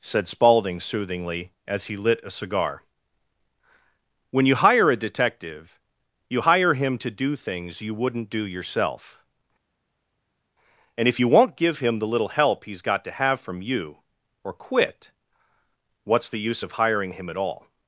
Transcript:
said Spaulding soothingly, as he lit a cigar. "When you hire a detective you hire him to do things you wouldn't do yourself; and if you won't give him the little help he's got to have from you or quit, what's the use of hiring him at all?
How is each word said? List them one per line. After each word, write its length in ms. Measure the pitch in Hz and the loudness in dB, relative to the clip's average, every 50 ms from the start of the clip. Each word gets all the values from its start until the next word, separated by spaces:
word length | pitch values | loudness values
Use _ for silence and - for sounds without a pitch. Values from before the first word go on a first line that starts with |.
said 260 | - - - 107 95 | -10 -2 -2 -2 -2
Spaulding 520 | - - _ 120 120 117 117 98 98 87 85 | -2 0 _ 6 6 6 6 2 -2 -6 -6
soothingly, 720 | - - - 107 101 90 92 90 87 87 85 87 87 90 _ _ _ | -6 -6 -4 -6 -4 -4 -6 -6 -6 -6 -6 -6 -8 -12 _ _ _
as 180 | - 101 101 - | -6 -6 -6 -6
he 100 | - 107 | -8 -10
lit 240 | 98 101 113 117 - - | -2 0 0 0 0 -4
a 80 | 98 | -14
cigar. 520 | - - - 92 104 95 85 76 71 - _ _ _ _ _ _ _ _ _ _ _ _ _ _ _ _ _ _ _ _ _ _ _ _ _ _ _ _ _ _ | -12 -12 -10 -4 -2 -2 -2 -2 -6 -10 _ _ _ _ _ _ _ _ _ _ _ _ _ _ _ _ _ _ _ _ _ _ _ _ _ _ _ _ _ _
"When 160 | - 131 135 | 0 2 4
you 80 | 135 135 | 4 4
hire 340 | - - 208 247 240 196 156 | 6 4 4 6 6 4 4
a 80 | 127 | 2
detective 800 | 101 110 104 - - 127 117 - _ - 82 78 76 78 - _ _ _ _ _ _ _ _ _ _ _ | 0 -2 -6 0 0 0 0 0 _ -14 -14 -14 -14 -18 -20 _ _ _ _ _ _ _ _ _ _ _
you 140 | _ 127 120 | _ -4 0
hire 360 | - 165 170 185 185 175 147 | 4 4 4 4 4 2 2
him 220 | 131 139 135 131 117 | 2 0 -2 -2 -4
to 120 | - 123 | -6 -8
do 240 | 107 95 131 139 147 | -6 -4 -4 -4 -4
things 460 | 139 - 107 92 87 87 87 82 - | -6 -6 -6 -6 -6 -8 -10 -12 -10
you 120 | 107 110 | -8 -8
wouldn't 360 | 110 104 123 127 117 117 113 101 | -4 -2 -2 -2 -2 -4 -8 -4
do 160 | 110 107 107 | -4 -6 -4
yourself; 760 | 98 90 90 87 - - 113 101 78 64 - - - - _ _ _ _ _ _ _ _ _ _ _ _ _ _ _ _ _ _ _ _ _ _ _ _ _ _ _ _ _ _ _ _ _ _ _ _ | -4 -6 -8 -8 -4 0 0 0 0 -2 -8 -16 -20 -20 _ _ _ _ _ _ _ _ _ _ _ _ _ _ _ _ _ _ _ _ _ _ _ _ _ _ _ _ _ _ _ _ _ _ _ _
and 120 | - 117 | 2 2
if 120 | 123 120 - | 2 4 4
you 100 | 123 120 | 4 6
won't 300 | 135 196 254 196 - - | 8 8 6 6 2 0
give 220 | 165 170 151 - | 0 0 0 0
him 180 | 127 117 113 107 | -2 -2 0 0
the 100 | 107 107 | -2 -2
little 220 | 117 117 107 101 | 0 -2 -2 0
help 340 | - - 151 131 101 - - | 2 2 2 2 2 -2 -6
he's 160 | 110 101 87 | -14 -14 -8
got 240 | - 117 101 98 - | -4 -2 -4 -2 -4
to 80 | 90 | -10
have 300 | - - 135 135 135 131 | -6 -2 -2 -2 -2 -2
from 180 | - - 90 90 | -6 -10 -10 -10
you 380 | 95 117 131 110 82 76 73 _ _ _ _ _ _ _ _ _ | -6 -4 -4 -4 -6 -8 -14 _ _ _ _ _ _ _ _ _
or 120 | _ 98 90 | _ -12 -12
quit, 580 | _ - - 262 254 - - - _ - _ _ _ _ _ _ _ _ _ _ _ _ _ _ _ _ _ _ _ _ | _ -10 -2 0 0 0 0 -2 _ -20 _ _ _ _ _ _ _ _ _ _ _ _ _ _ _ _ _ _ _ _
what's 260 | 104 110 120 - - | 0 0 0 0 -4
the 100 | - 110 | -8 -6
use 240 | 104 113 117 - | -4 -4 -4 -4
of 120 | - 90 - | -8 -10 -2
hiring 400 | - 113 113 110 104 98 92 85 | 0 0 0 0 0 -2 -6 -8
him 140 | 92 90 87 | -10 -10 -8
at 80 | 82 | -6
all? 320 | 95 98 90 64 - - _ _ _ _ | -4 -4 -4 -6 -8 -16 _ _ _ _